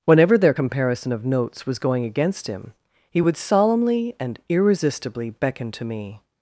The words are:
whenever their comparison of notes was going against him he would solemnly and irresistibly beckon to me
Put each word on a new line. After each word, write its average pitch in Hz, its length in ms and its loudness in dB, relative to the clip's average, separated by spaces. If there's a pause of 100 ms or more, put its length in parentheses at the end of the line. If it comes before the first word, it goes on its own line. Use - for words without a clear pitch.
whenever 165 320 6
their 180 160 4
comparison 127 600 -2
of 113 140 -4
notes 127 420 -2
was 131 100 -4
going 127 280 -2
against 143 420 -4
him 95 260 -10 (380)
he - 100 0
would 165 160 2
solemnly 233 840 2
and 123 180 -6 (100)
irresistibly 156 840 0
beckon 120 420 -4
to - 120 -12
me 107 360 -8 (220)